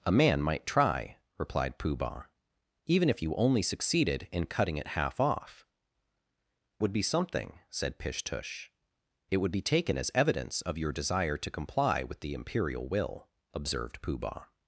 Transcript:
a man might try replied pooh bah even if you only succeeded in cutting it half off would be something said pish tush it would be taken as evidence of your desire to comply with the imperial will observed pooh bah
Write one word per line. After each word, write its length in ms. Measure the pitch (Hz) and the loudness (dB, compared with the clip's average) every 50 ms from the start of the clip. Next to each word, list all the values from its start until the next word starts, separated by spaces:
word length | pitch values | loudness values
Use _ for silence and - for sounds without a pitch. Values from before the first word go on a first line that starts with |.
| _ | _
a 60 | - | 4
man 300 | 92 123 156 147 82 71 | 6 6 8 6 6 4
might 240 | 73 78 76 - - | 4 2 0 0 -2
try 520 | - - 139 143 101 67 65 57 - - _ _ _ _ | 0 2 4 4 4 2 -2 -4 -8 -14 _ _ _ _
replied 400 | - 76 - - 73 67 67 - | -8 -6 -2 0 0 0 0 -4
pooh 180 | _ - 80 71 | _ 0 0 0
bah 280 | 65 67 57 - 58 - _ _ _ _ _ _ _ _ _ _ _ _ | 0 -2 -4 -4 -10 -16 _ _ _ _ _ _ _ _ _ _ _ _
even 200 | - 170 185 180 | 2 2 4 4
if 140 | 151 - - | 4 2 2
you 140 | 80 78 - | 0 -2 2
only 260 | - 113 131 131 110 | 4 4 4 4 4
succeeded 640 | 87 - - - - - - - - - 69 67 - - | 2 0 -2 -2 0 0 2 2 2 2 0 -2 -4 -4
in 160 | - 87 82 | -2 -2 -2
cutting 300 | - - - 110 90 78 | 0 0 0 0 0 0
it 200 | 73 - - - | -4 -6 -2 -2
half 220 | 85 73 67 - - | 0 0 0 0 0
off 440 | 131 147 - - - - - - - _ _ _ _ _ _ _ _ _ _ _ _ _ _ _ _ _ _ _ _ _ _ _ | 2 2 2 -2 -4 -12 -20 -20 -20 _ _ _ _ _ _ _ _ _ _ _ _ _ _ _ _ _ _ _ _ _ _ _
would 100 | 104 101 | -2 0
be 120 | 98 107 95 | 2 0 0
something 560 | - - 165 180 - - - 50 50 - - _ _ | 2 0 0 0 0 -4 -6 -6 -6 -14 -20 _ _
said 300 | - - 73 67 - _ | -6 -4 -4 -4 -4 _
pish 240 | - 71 - - - | -6 -6 -6 -6 -6
tush 460 | - - 57 - - - - - - _ _ _ _ _ _ _ _ _ _ _ _ | -6 -6 -6 -6 -8 -12 -12 -14 -18 _ _ _ _ _ _ _ _ _ _ _ _
it 60 | 95 | 0
would 160 | 95 92 92 85 | 0 2 0 0
be 80 | 98 | -2
taken 360 | - - 151 165 170 - 73 | 0 2 0 2 2 0 -2
as 140 | 65 64 - - | -2 -2 0 2
evidence 480 | 123 143 156 123 71 62 - - - - | 2 2 4 2 0 -4 -4 -6 -4 -4
of 140 | 90 78 | -4 -2
your 140 | 80 78 76 | -2 -2 -2
desire 460 | 67 - 73 - 90 95 90 76 73 | -2 -2 -2 0 0 0 0 0 -2
to 140 | - - - | -2 -4 -6
comply 520 | - - 76 - - 135 143 127 - 67 64 | -6 -6 -8 -2 0 0 2 2 0 0 -2
with 160 | 64 73 _ | -6 -8 _
the 140 | - 73 71 | -8 -8 -6
imperial 560 | 64 - - - 117 92 73 64 60 64 67 | -8 -8 -4 -2 0 0 0 -2 -4 -4 -2
will 400 | 90 104 87 - - - - _ _ _ _ _ - | -2 -2 -2 -2 -6 -12 -16 _ _ _ _ _ -8
observed 480 | 78 71 - 69 62 58 58 - - | -6 -4 -2 -2 -4 -4 -6 -10 -8
pooh 160 | - 85 71 | -4 -4 -2
bah 300 | 60 - 50 - - - _ _ _ _ | -2 -4 -6 -6 -10 -14 _ _ _ _